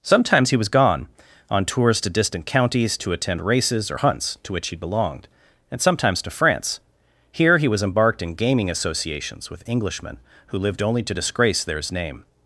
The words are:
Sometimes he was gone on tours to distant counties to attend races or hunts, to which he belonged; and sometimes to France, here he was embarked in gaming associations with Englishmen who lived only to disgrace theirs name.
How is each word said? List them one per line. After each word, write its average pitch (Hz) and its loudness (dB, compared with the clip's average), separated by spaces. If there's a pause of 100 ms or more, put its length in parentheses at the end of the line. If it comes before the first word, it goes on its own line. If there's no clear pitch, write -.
Sometimes 196 4
he 139 4
was 110 0
gone 107 4 (420)
on 98 2
tours 117 2
to 104 -4
distant 90 -2
counties 120 0
to - -4
attend 85 -4
races 117 0
or 67 -6
hunts, - -2
to - -8
which 87 -4
he - -8
belonged; 87 -4 (440)
and 123 -8
sometimes 127 2
to - -8
France, - 0 (540)
here 165 4
he 147 2
was 104 2
embarked 107 2
in 85 -6
gaming 113 0
associations - -6
with - -14
Englishmen 107 -4 (280)
who 101 -6
lived 98 -2
only 113 0
to 87 -6
disgrace 90 0
theirs 78 -6
name. 85 -8 (200)